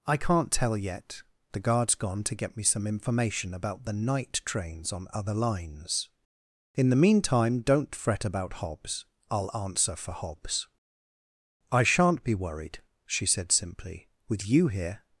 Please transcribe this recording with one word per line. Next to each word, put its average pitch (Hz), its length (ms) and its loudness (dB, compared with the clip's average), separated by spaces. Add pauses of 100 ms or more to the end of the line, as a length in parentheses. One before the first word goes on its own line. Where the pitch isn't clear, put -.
"I 151 120 2
can't 165 340 2
tell 113 240 2
yet. 98 480 -8 (280)
The 104 80 -6
guard's 117 360 2
gone 101 300 -4
to - 100 -2
get 104 200 -6
me 110 80 -6
some 104 240 2
information 107 640 -2
about 95 320 -6
the 110 80 -4
night 123 520 -2
trains 82 480 -6
on 92 200 -8
other 104 200 -2
lines. 87 760 -4 (680)
In 131 140 4
the 123 60 6
meantime, 127 680 4
don't 139 320 2
fret - 300 -2
about 95 300 -4
Hobbs; - 520 -8 (240)
I'll 98 260 -4
answer 92 400 -2
for - 180 -10
Hobbs." - 540 -8 (1040)
"I 123 120 4
shan't 175 400 4
be 113 120 0
worried," 80 440 -8 (260)
she - 200 -4
said 92 260 0
simply, 87 560 -2 (200)
"with 101 200 -2
you 147 220 6
here...." 95 340 -4 (160)